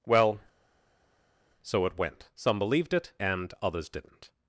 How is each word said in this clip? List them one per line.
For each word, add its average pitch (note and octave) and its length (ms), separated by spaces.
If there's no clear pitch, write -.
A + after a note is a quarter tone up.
"Well, A2 340
so F#2+ 240
it E2+ 120
went" - 380
some G#2+ 220
believed C3+ 360
it F3 240
and F#2+ 340
others E2+ 260
didn't. - 420